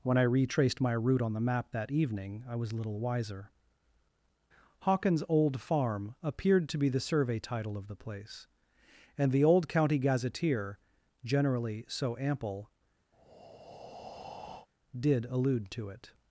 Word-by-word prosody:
When 125 -1 +3
I 125 - +6
retraced 130 +2 +3
my 125 -2 +2
route 125 +3 +2
on 115 -2 -1
the 110 - -4
map 120 +1 -1
that 110 +2 -5
evening 110 -8 -2
I 120 - -7
was 115 -2 -4
little 110 -2 -5
wiser. 110 -5 -5 1.3
Hawkin's 190 -4 +2
Old 155 -4 +3
Farm 115 -8 -2
appeared 185 +3 +2
to 160 - -3
be 140 -1 +3
the 135 0 0
survey 135 -4 0
title 110 -2 -6
of 100 -1 -11
the 105 - -11
place, 105 +1 -13 0.7
and 140 -2 +2
the 135 +2 +4
old 165 0 +6
County 155 -3 +3
Gazetteer, 130 - -1 0.4
generally 120 -4 0
so 120 -4 -3
ample, 115 -8 -4 2.3
did 125 -3 +2
allude 125 -4 -1
to 110 -5 -8
it. 95 - -18
125 Hz, 140 wpm, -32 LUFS, 110-140 Hz, 2.3 s, I